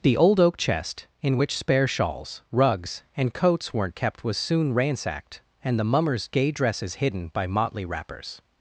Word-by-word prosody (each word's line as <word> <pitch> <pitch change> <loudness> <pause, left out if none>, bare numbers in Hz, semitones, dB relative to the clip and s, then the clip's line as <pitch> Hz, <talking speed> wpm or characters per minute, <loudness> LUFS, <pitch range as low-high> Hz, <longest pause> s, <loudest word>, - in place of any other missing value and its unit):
The 130 -5 +5
old 190 +4 +6
oak 175 -1 +6
chest - - -2
in 135 -3 +1
which 140 +1 +1
spare 135 +1 +3
shawls, - - -3
rugs, 115 -9 +1
and 125 -4 -1
coats 175 +1 +1
weren't 95 -7 -2
kept - - -4
was 110 -3 -2
soon 160 -5 +1
ransacked, 125 +2 -2 0.2
and 125 -3 0
the 110 - 0
mummers' 135 - +1
gay 140 +2 +1
dresses 115 -10 -2
hidden 95 - -3
by 95 - -2
motley 105 +1 -2
wrappers. 85 -1 -9
130 Hz, 175 wpm, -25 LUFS, 105-145 Hz, 0.2 s, old